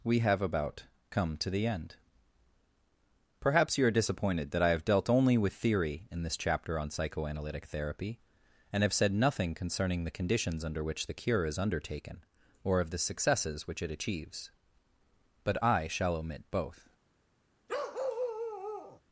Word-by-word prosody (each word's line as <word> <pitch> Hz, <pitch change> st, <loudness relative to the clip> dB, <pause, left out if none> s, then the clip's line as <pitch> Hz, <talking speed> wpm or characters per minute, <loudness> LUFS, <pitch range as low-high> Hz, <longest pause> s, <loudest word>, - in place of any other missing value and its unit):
We 120 Hz, 0 st, +3 dB
have 100 Hz, -3 st, +4 dB
about 80 Hz, -6 st, -2 dB, 0.3 s
come 80 Hz, -2 st, 0 dB
to 85 Hz, +4 st, -1 dB
the 100 Hz, +4 st, +1 dB
end. 85 Hz, -8 st, -4 dB, 1.5 s
Perhaps 155 Hz, +1 st, +5 dB
you 135 Hz, -, +5 dB
are 115 Hz, -, +6 dB
disappointed 95 Hz, -8 st, +1 dB
that 85 Hz, -, +1 dB
I 85 Hz, -, +7 dB
have 80 Hz, -1 st, +1 dB
dealt 100 Hz, +1 st, +4 dB
only 125 Hz, 0 st, +7 dB
with 100 Hz, -4 st, +2 dB
theory 85 Hz, -10 st, 0 dB
in 85 Hz, 0 st, -6 dB
this 80 Hz, -, -2 dB
chapter 80 Hz, -2 st, -1 dB
on 75 Hz, -1 st, -4 dB
psychoanalytic 75 Hz, 0 st, -5 dB
therapy, 90 Hz, +10 st, -6 dB, 0.5 s
and 100 Hz, 0 st, +1 dB
have 105 Hz, -2 st, +4 dB
said 105 Hz, -1 st, +5 dB
nothing 105 Hz, -, +2 dB
concerning 90 Hz, +1 st, -1 dB
the 80 Hz, -, -7 dB
conditions 90 Hz, -4 st, 0 dB
under 80 Hz, -1 st, -4 dB
which 80 Hz, -, -3 dB
the -, -, -6 dB
cure -, -, +1 dB
is 75 Hz, -, -3 dB
undertaken, 80 Hz, -6 st, -4 dB, 0.4 s
or 95 Hz, -1 st, +3 dB
of 80 Hz, -2 st, -1 dB
the -, -, -4 dB
successes 75 Hz, +1 st, +1 dB
which 85 Hz, -, -6 dB
it 85 Hz, -2 st, -4 dB
achieves. 80 Hz, +2 st, -6 dB, 0.9 s
But 100 Hz, -1 st, 0 dB
I 105 Hz, -9 st, +4 dB
shall 90 Hz, 0 st, 0 dB
omit 80 Hz, -1 st, -7 dB
both. -, -, -4 dB
90 Hz, 155 wpm, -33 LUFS, 80-105 Hz, 1.5 s, I